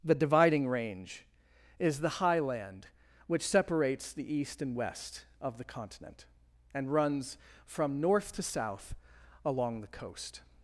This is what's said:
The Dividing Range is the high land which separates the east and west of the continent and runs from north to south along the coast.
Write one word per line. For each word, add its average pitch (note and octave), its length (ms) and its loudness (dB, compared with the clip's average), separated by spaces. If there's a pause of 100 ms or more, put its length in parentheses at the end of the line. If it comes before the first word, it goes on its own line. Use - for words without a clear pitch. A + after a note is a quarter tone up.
The D#3+ 120 6
Dividing D3+ 520 6
Range A2 600 -4 (500)
is D#3 220 2
the D#3 180 -2
high F3 220 4
land G#2+ 480 -4 (400)
which E3+ 200 0
separates D#3+ 640 2
the D3 200 -6
east C#3+ 260 -4
and C3 160 -4
west - 520 -6 (140)
of B2 160 -6
the B2 60 -12
continent - 640 -14 (480)
and C3+ 180 -4
runs D3 440 0 (300)
from C#3+ 340 -2
north G3 340 2
to - 80 -6
south A2 540 -6 (480)
along B2 380 0
the G#2 120 -16
coast. - 460 -12 (240)